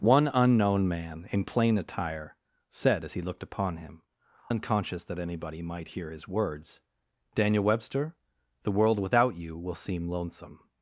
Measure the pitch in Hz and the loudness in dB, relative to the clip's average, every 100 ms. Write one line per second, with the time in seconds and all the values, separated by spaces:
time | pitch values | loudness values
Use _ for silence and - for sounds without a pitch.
0 | 107 135 151 127 123 117 101 98 95 85 | 8 6 6 4 6 6 4 4 2 0
1 | 82 80 90 101 92 120 113 107 82 - | -6 -12 -4 -4 0 2 2 2 -2 -6
2 | 82 78 76 _ _ _ _ - 135 95 | -4 -6 -10 _ _ _ _ 0 2 2
3 | 82 - 87 87 92 - 95 82 80 78 | -2 -6 -6 -8 -10 -4 -4 -4 -12 -18
4 | _ _ _ _ - 117 - 107 98 87 | _ _ _ _ -6 -6 0 0 0 -8
5 | - 87 87 85 82 80 85 87 82 98 | -6 -6 -6 -6 -8 -8 -8 -8 -8 -8
6 | 80 80 - 98 95 76 78 - _ _ | -8 -12 -4 -2 -2 -4 -12 -18 _ _
7 | _ _ _ - 104 104 101 117 - 135 | _ _ _ 0 2 4 4 2 0 -4
8 | 156 - _ _ _ _ - 98 110 107 | -4 -10 _ _ _ _ -2 2 4 4
9 | 92 120 123 85 82 82 87 85 - 90 | 4 4 4 0 -8 -8 -8 -6 -4 -2
10 | 85 87 87 - 80 76 _ _ | -2 -2 -4 -8 -14 -18 _ _